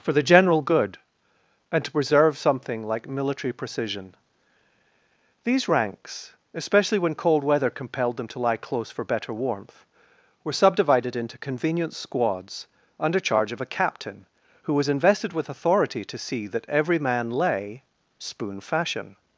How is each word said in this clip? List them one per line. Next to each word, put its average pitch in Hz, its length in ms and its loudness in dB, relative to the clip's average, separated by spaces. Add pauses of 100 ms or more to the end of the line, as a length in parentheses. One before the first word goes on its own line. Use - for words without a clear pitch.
For 156 120 -2
the 143 100 4
general 175 400 6
good, 127 340 2 (720)
and 156 120 0
to - 80 -8
preserve 151 440 4
something 127 520 -2
like 110 200 -4
military 135 460 -4
precision, 101 640 -8 (1300)
these - 240 0
ranks - 640 -2 (240)
(especially 196 420 2
when 170 160 0
cold 156 300 2
weather 139 260 2
compelled 123 480 -4
them 120 120 -6
to - 100 -12
lie 120 180 0
close 117 320 -6
for - 160 -8
better 113 260 -4
warmth) 110 540 -6 (580)
were 151 100 -4
subdivided 143 640 4
into 120 220 -6
convenient 160 560 -4
squads 101 720 -4 (340)
under 160 200 0
charge 110 320 0
of 117 100 -8
a 127 100 -8
"captain," 104 540 -4 (380)
who 156 100 -2
was 143 140 2
invested 170 460 2
with 160 160 -4
authority 156 560 0
to - 120 -12
see 110 300 -6
that 110 220 -6
every 151 320 0
man 120 320 -2
lay 123 500 -2 (360)
"spoon 98 420 -10
fashion." 107 560 -6 (200)